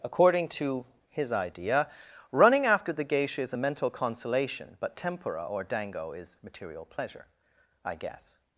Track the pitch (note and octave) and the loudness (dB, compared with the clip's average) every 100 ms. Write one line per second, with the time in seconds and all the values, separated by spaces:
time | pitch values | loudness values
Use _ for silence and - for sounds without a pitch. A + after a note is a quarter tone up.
0 | B2+ - F3+ F3 E3 - C#3+ C3 A#2+ _ | -6 6 6 6 -2 -4 -2 -2 -6 _
1 | _ - C3 A2 F2+ F2 F2+ C3+ D3+ - | _ -6 -2 -2 -2 -4 0 0 0 -8
2 | - - - C3 G#3+ C#4 C4 G3+ - D#3 | -20 -20 -4 8 8 8 4 2 2 -4
3 | C#3 C#3+ C#3+ - B2+ B2 C#3 C#3+ B2+ - | 0 2 2 -2 -4 -2 -2 0 -2 0
4 | B2 A2+ A#2+ B2+ C#3 - - - - - | -4 -2 0 0 0 -6 -12 -6 -6 -4
5 | F3 F3+ - D#2+ E2+ G2+ F#2 A2+ G#2 F2+ | -6 -4 -6 -6 -4 -6 -4 -4 -4 -8
6 | D#2+ D#2+ F2 - G#2 - F#2 D#2 D#2+ - | -8 -10 -14 -16 -18 -14 -12 -12 -10 -8
7 | A#2 - - _ _ _ _ _ - E2 | -8 -12 -20 _ _ _ _ _ -10 -8
8 | - - - - _ | -10 -10 -20 -20 _